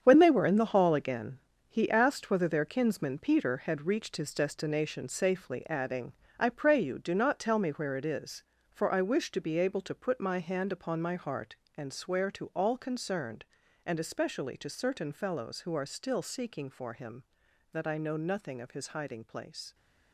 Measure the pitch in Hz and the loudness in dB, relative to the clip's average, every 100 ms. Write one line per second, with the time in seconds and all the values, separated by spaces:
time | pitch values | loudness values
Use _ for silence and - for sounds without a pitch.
0 | - 294 349 254 160 208 226 202 175 147 | 10 10 10 8 4 4 4 6 6 4
1 | 131 120 110 127 _ _ _ 226 220 220 | 0 -4 -6 -12 _ _ _ -2 2 4
2 | 254 - - 190 170 160 156 254 240 - | 4 2 -2 0 2 0 0 0 0 0
3 | 147 139 - 302 135 127 - 151 151 214 | -4 -4 2 2 2 -2 -2 -2 0 -2
4 | - - 151 - 147 - 160 151 151 - | -4 -8 -6 -2 -2 -2 -2 0 -2 -6
5 | 131 - 190 185 - 127 - 151 131 127 | -10 0 0 0 -4 -10 -4 -4 -2 -4
6 | 120 - _ - 240 - 302 294 143 110 | -6 -16 _ -2 -2 2 4 4 2 -4
7 | - 180 262 - 226 220 175 143 143 135 | -2 2 2 0 0 2 0 -2 -4 -2
8 | 151 131 - - _ _ _ - 208 190 | -4 -6 -8 -16 _ _ _ -2 2 2
9 | 190 294 - 190 165 160 185 196 - - | 2 0 0 -4 -2 2 2 0 -6 -6
10 | - 254 190 185 165 185 190 180 - 165 | -2 -2 0 -2 -2 -2 -2 -4 -4 -2
11 | 165 175 - 123 117 - _ - 139 - | -2 -4 -6 -6 -8 -18 _ -12 -10 -10
12 | - 185 190 - - 170 202 254 - 247 | -4 -2 -2 -4 -8 0 0 0 -6 -6
13 | - 185 117 - - _ _ _ - 160 | -4 -4 -4 -10 -18 _ _ _ -6 -4
14 | 165 - 311 - 135 - 143 - 254 269 | -4 -2 -4 -2 -6 -6 -10 -4 -4 -2
15 | 151 147 196 160 113 - 180 160 139 - | -8 -6 -4 -4 -6 -8 -4 -4 -4 -8
16 | 262 226 - - 240 - 135 - 123 113 | -4 -4 -4 -8 -8 -8 -10 -8 -10 -8
17 | 120 120 - _ _ _ _ 160 160 156 | -12 -14 -18 _ _ _ _ -6 -4 -4
18 | 156 156 165 202 - 127 120 147 - 156 | -4 -4 -2 -4 -6 -12 -10 -10 -8 -8
19 | 143 113 110 120 - - - _ _ _ | -8 -10 -12 -12 -12 -14 -16 _ _ _
20 | _ | _